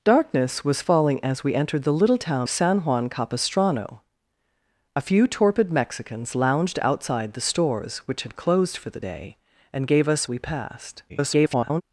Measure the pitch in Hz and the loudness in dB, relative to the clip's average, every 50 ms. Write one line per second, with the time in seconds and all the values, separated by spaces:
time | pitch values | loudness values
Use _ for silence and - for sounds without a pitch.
0 | _ 208 233 254 - - - 135 127 127 - - - 143 139 - - - 175 160 | _ 6 6 6 4 2 0 0 0 0 -2 -2 -2 -2 -2 0 2 2 4 4
1 | 151 147 135 - - 131 131 - - 139 - 127 147 - - 151 131 151 147 160 | 4 2 0 0 -2 -4 -4 -2 -2 0 0 0 0 0 -2 -2 0 0 2 2
2 | 202 233 247 247 - 170 143 131 123 120 - - 175 175 190 202 165 156 127 120 | 4 2 2 0 0 -2 -2 -2 -2 -2 -2 0 2 2 2 0 0 0 0 0
3 | 120 123 - - 117 - 123 123 - - - 190 196 196 147 113 101 - 123 113 | 0 -4 -4 -6 -4 -4 -4 -4 -4 -2 0 0 2 2 0 -2 -6 -8 -12 -18
4 | _ _ _ _ _ _ _ _ _ _ _ _ _ _ _ _ _ _ _ 143 | _ _ _ _ _ _ _ _ _ _ _ _ _ _ _ _ _ _ _ -6
5 | - - 185 202 240 254 - - 220 202 202 - 220 175 165 143 120 - - - | -2 2 4 4 4 2 2 2 2 4 4 2 0 2 2 0 0 -2 -6 -14
6 | 117 - 120 113 120 - - 127 127 131 135 151 175 180 - - - 127 139 - | -10 -10 -10 -8 -8 -4 -2 2 2 2 4 2 0 0 -2 0 0 0 0 -2
7 | - - 131 117 110 107 107 127 - - - - 170 147 120 104 - 110 - - | -2 -4 -4 -4 -4 -6 -8 -6 -6 -4 0 0 0 0 0 -4 -6 -8 -12 -12
8 | _ - 131 - - 117 - - - 170 175 185 185 170 - - - - - - | _ -8 -8 -8 -8 -12 -14 -4 0 2 2 2 2 0 -4 -10 -12 -12 -10 -8
9 | - 95 85 71 73 95 - _ _ _ _ _ _ _ - 139 135 127 147 151 | -8 -8 -8 -10 -12 -14 -16 _ _ _ _ _ _ _ -6 -6 0 4 4 4
10 | 147 151 156 147 - - 120 123 - - 160 139 113 - - - - - - - | 4 2 0 -2 -2 -4 -6 -6 -6 -6 -6 -6 -8 -10 -12 -16 -18 -18 -18 -20
11 | _ _ - - 143 - - 147 151 151 - 123 117 - 147 170 _ _ | _ _ -4 -4 -4 2 4 4 4 4 2 0 0 0 -2 -4 _ _